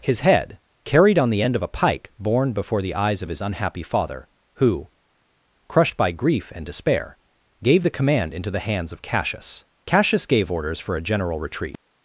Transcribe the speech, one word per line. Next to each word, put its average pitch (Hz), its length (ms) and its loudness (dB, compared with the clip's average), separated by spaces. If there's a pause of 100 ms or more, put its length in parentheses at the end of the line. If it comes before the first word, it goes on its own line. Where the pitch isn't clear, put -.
His 127 200 0
head, 139 360 2 (260)
carried 180 360 6
on 127 100 2
the 104 140 2
end 123 120 0
of 104 60 0
a 90 60 -2
pike, - 500 -2
borne 117 360 0
before 101 280 -2
the 92 140 -4
eyes 101 260 0
of 80 80 -6
his 80 120 -6
unhappy 95 420 -4
father, 73 460 -4 (260)
who, 98 320 2 (800)
crushed - 280 2
by 92 160 2
grief 107 420 -2
and 82 100 -10
despair, - 540 -2 (440)
gave 160 220 4
the 170 80 0
command 131 420 0
into 90 160 -6
the 92 120 -4
hands 92 320 -4
of - 100 -16
Cassius. - 640 -4 (220)
Cassius 208 400 2
gave 98 260 2
orders 80 260 -2
for 92 180 -4
a 80 60 -4
general 87 380 -2
retreat. 78 360 -8 (280)